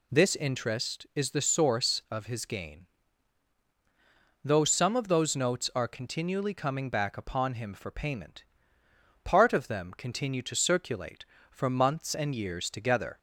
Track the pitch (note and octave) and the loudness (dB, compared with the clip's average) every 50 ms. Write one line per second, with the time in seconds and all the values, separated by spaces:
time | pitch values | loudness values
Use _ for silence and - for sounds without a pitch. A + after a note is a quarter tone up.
0 | _ _ B2 D3 F3+ - - - D3+ C#3 C3 - - A#2 A2 A2 - - - - | _ _ 4 4 6 6 4 -2 -2 -2 -2 -2 -2 -4 -2 -2 -4 -6 -8 -10
1 | - _ _ D3+ C#3 - - D3 - - - - D#3+ C3+ A2+ B2+ - - - - | -14 _ _ -4 -4 -2 -2 -2 2 2 4 4 4 4 4 2 0 0 -2 -2
2 | - _ A2 A2 G2 A2+ B2 A2+ - - A#2 G2+ E2+ D#2 D2+ E2+ F2+ _ _ _ | -4 _ -8 -8 -6 -6 -8 -8 -6 -6 -6 -6 -6 -10 -14 -18 -20 _ _ _
3 | _ _ _ _ _ _ _ _ _ _ _ _ _ _ _ _ _ _ _ _ | _ _ _ _ _ _ _ _ _ _ _ _ _ _ _ _ _ _ _ _
4 | _ _ _ _ _ _ _ _ - C3+ D3 D#3 D3+ D3 - - F3 G3 A3+ B3+ | _ _ _ _ _ _ _ _ 0 2 4 4 4 4 4 4 4 2 2 0
5 | A3+ F#3+ F3 D#3+ D#3+ D3+ - C#3 C3 B2 B2 A#2+ - - - B2+ A#2+ - - - | 0 2 2 2 2 2 0 0 0 0 0 -2 -6 -4 -2 -2 -4 -2 -6 -10
6 | B2+ A#2 - D#3 E3 F3+ F#3 G3 G3 G#3 G3 - - C#3+ C3+ C3+ C3+ B2+ A#2+ G#2+ | -10 -8 -6 -4 -4 -2 -2 -2 -4 -4 -6 -4 -4 -4 -4 -4 -4 -2 0 0
7 | G2+ G2+ - - - - - C3+ B2+ C3 B2 A2+ A#2+ G2+ F#2+ - - G#2 - - | -2 -2 -4 -10 -10 -4 -2 0 0 0 -2 -6 -8 -8 -10 -10 -12 -10 -8 -4
8 | D3 D3+ C#3 G#2 F2 - _ - - _ _ _ _ _ _ _ _ _ _ _ | -4 -4 -4 -6 -8 -12 _ -20 -20 _ _ _ _ _ _ _ _ _ _ _
9 | _ _ _ _ _ - - F#3 A3+ A#3+ - D#3+ B2+ - A2+ G2 F2 F2+ F#2+ - | _ _ _ _ _ 4 8 8 8 8 6 0 -2 -2 -6 -6 -6 -8 -12 -10
10 | - B2 A2+ - D3 C3+ C3 B2+ B2 - A#2+ - - - F3 F3+ - - A#2+ F#2+ | -10 -8 -6 -4 -4 -4 -4 -4 -6 -4 -2 0 2 2 2 0 0 -4 -6 -4
11 | E2+ D2+ - _ - _ - - - _ - - C#3 B2+ B2+ B2+ B2+ C3+ D3+ E3 | -6 -10 -12 _ -20 _ -20 -20 -20 _ -6 -2 0 0 4 4 4 4 2 -2
12 | - - E3 D3 D3 D3 C3+ A2+ G#2 F#2 E2+ F2 - - - A2 G2+ B2 B2 A2+ | -6 -4 -4 -2 -2 -2 -2 -2 -4 -4 -4 -4 -6 -6 -8 -4 2 2 2 2
13 | F2+ - - _ | 0 -6 -8 _